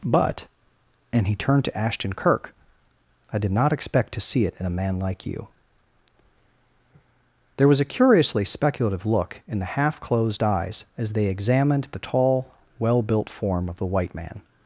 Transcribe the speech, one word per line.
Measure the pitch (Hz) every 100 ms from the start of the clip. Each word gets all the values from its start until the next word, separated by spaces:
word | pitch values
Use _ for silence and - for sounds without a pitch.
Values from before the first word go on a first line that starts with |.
But," | - 160 - - - _ _ _ _ _ _
and | 117 95
he |
turned | 101 - 139
to | 127 -
Ashton | 110 - 98
Kirk, | - 180 131 - _ _ _ _ _ _ _ _
"I | 107
did | 101
not | 98 143
expect | 160 - 131 -
to | -
see | - 127
it | 92 -
in |
a | 92
man | 87 95 92
like | 95 92
you." | - - - _ _ _ _ _ - _ _ _ _ _ _ _ _ _ _ _ _ _ _ -
There | 139
was | 139
a |
curiously | 139 - 262 202 - 110
speculative | 101 - 147 - 113 95
look | 107 110 85 - -
in | 110
the |
half | 92 - 147 -
closed | - 117 113 98
eyes | 107 95 90 - - -
as | 110
they | 110 101
examined | 95 101 127 143 139 135
the | -
tall, | - 127 131 131 127 _ _ -
well | 117 120
built | 110 110 -
form | - 101 90 90
of | 87
the |
white | 92 95 90
man. | 82 82 101 _ _